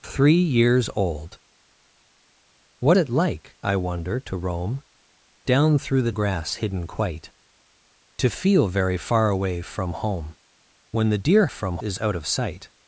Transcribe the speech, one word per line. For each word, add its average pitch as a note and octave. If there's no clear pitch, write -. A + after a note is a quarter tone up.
Three D3+
Years A#2+
Old D#2+
What D3+
it E3+
like, B2
I G2
wonder, F2+
to -
roam F2+
Down D3
through C3+
the A#2
grass G2
hidden F#2+
quite? E2+
To B2
feel F3+
very F#2
far A2
away F#2+
from F2+
home E2+
When A2
the G#2+
dear F#3
from F#2
is G2+
out G#2+
of E2
sight? F#2+